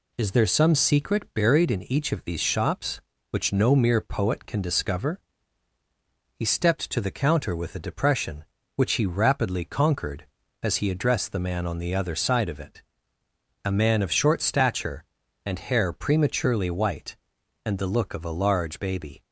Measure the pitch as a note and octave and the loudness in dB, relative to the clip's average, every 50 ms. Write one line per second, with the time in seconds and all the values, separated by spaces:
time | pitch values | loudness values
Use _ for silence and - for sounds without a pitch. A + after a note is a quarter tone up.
0 | _ _ _ - A2+ G2 - B2+ A2+ G2+ - - D3+ E3 D#3+ - - - D3 C#3+ | _ _ _ -4 -4 2 4 2 4 4 4 4 4 4 4 4 4 2 2 2
1 | - - G3+ G#3 - - _ A2 G#2 A2+ C3+ D#3+ F3 C#3+ A2+ F2+ F#2+ - C3 D3+ | 2 0 -2 -2 -2 -4 _ 2 4 4 4 4 4 2 0 -4 -2 -2 -2 -2
2 | C#3+ - A2 F#2 - - F2 - - - - A2 A2 C3+ F#3 - - - - - | 0 -2 -4 -4 -4 -6 -4 -2 -2 -2 0 0 0 0 -2 -2 -6 -10 -10 -10
3 | _ _ _ _ _ _ - G#2 - - G2+ G2 G#2 B2 C#3+ C#3 A#2 A#2+ A#2+ A2 | _ _ _ _ _ _ -4 -2 -2 0 2 4 4 6 6 6 4 4 2 2
4 | - _ - - G2 A2 - - - - - G#2 F2+ F2+ - - - - F#2 F#2 | 0 _ -2 0 0 0 0 -4 -6 -6 -4 -4 -2 -2 -2 -2 -2 -2 -4 -2
5 | A2 D3 F3+ - _ _ _ _ _ _ _ _ _ _ _ _ _ _ _ _ | -2 -4 -6 -6 _ _ _ _ _ _ _ _ _ _ _ _ _ _ _ _
6 | _ _ _ _ _ _ _ _ A#2+ - - - - E3+ D#3+ - - - - A#2+ | _ _ _ _ _ _ _ _ -4 -2 -2 2 2 0 2 0 -6 -4 -4 -2
7 | G2+ G2 - - - C#3+ E3 D#3+ - - F2 E2 E2+ D#2+ - D#2+ D#2 F2+ - - | -2 -2 -4 0 0 2 2 2 0 -2 -4 -4 -4 -6 -8 -8 -8 -8 -6 0
8 | - D3 C#3 - - - D2 D2 - _ _ _ _ _ _ - C3 - - - | 0 0 0 0 -4 -6 -8 -12 -14 _ _ _ _ _ _ -2 0 0 0 -2
9 | A2 F#2 E2+ F#2 G#2+ B2 C#3+ - B2 F#2+ F#2 F2+ E2 _ - - C#3+ D#3+ D3+ - | 0 -2 0 2 2 2 2 2 -2 -2 -2 -4 -4 _ 0 0 2 2 2 0
10 | - D2 D2 C#2+ - _ _ _ _ _ _ _ - A2 - - G#2 G2 F#2 F#2 | -4 -8 -8 -10 -14 _ _ _ _ _ _ _ -4 -4 -2 0 -2 -2 -2 0
11 | - B2 B2 A2+ - - - F#2+ F2+ F2+ F2+ F2 F2 F2 E2+ E2+ E2+ F2 F#2 F#2+ | 0 0 0 0 -2 -4 -4 -2 -2 0 -2 -2 -2 -2 -2 -2 -2 -2 -2 -2
12 | F#2+ F2 D#2+ - - - B2+ A#2+ A2 E2+ D#2 C#2 D2 - _ - _ _ _ _ | -2 -2 -4 -4 0 0 0 0 0 -2 -4 -8 -12 -16 _ -20 _ _ _ _
13 | _ _ _ _ _ _ _ _ _ _ _ _ _ G2 G2 G2+ A2 A2+ A2+ G#2+ | _ _ _ _ _ _ _ _ _ _ _ _ _ 0 2 2 4 4 2 2
14 | G2+ F2 - - - D3 E3 - - - - C#3+ C3 B2+ - - - E2 C#2+ - | 0 0 0 2 2 2 2 2 -2 -2 0 2 2 2 0 -2 -6 -6 -8 -8
15 | - _ _ _ _ _ _ _ _ G#2 F#2 E2+ - - C3 A#2 G2 F2 E2 _ | -14 _ _ _ _ _ _ _ _ -6 -6 -6 -4 0 0 2 2 0 -2 _
16 | - - D3 D#3 D#3 C3 - - - C3 A#2+ G#2+ F#2+ F2 E2+ F2+ G#2+ G2+ D#2+ D#2 | 0 0 2 2 2 2 0 0 0 0 2 2 0 0 0 0 0 -2 -2 -4
17 | _ - - _ _ _ _ _ _ _ _ _ _ A2 G2+ F#2 G2 F#2 G2+ A#2+ | _ -16 -18 _ _ _ _ _ _ _ _ _ _ -4 -2 -2 -2 0 0 0
18 | G#2+ - - E2+ D#2+ E2+ D#2+ E2+ G2 G2+ G2 F2+ E2+ D#2+ - - G2+ F#2+ F#2+ F2 | 0 -2 -6 -8 -6 -6 -2 0 2 2 2 2 0 -4 -6 -6 -4 -4 -4 -4
19 | D2+ C#2+ C2 - _ _ | -6 -10 -14 -18 _ _